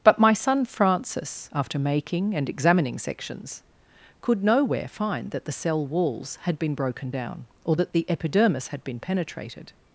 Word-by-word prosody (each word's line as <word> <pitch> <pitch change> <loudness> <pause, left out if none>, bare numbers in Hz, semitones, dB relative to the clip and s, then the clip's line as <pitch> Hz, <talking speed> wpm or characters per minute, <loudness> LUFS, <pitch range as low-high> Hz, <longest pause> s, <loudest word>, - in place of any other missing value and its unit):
But 215 0 +9
my 220 0 +9
son 265 +5 +2
Francis, 190 - 0
after 145 0 -2
making 150 +8 0
and 140 -3 -1
examining 165 -2 +3
sections, - - -8 0.6
could 235 -5 +1
nowhere 235 +5 +3
find 210 -3 -4
that - - -6
the 150 - -5
cell 155 0 -1
walls 145 -4 -2
had 175 -4 -1
been 155 -3 -1
broken 130 -1 -4
down 125 -2 -7 0.2
or 160 - +2
that 175 +2 -1
the 165 0 +2
epidermis 170 - +2
had 145 -2 -9
been 120 -3 -7
penetrated. 185 0 -5
165 Hz, 165 wpm, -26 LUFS, 145-200 Hz, 0.6 s, But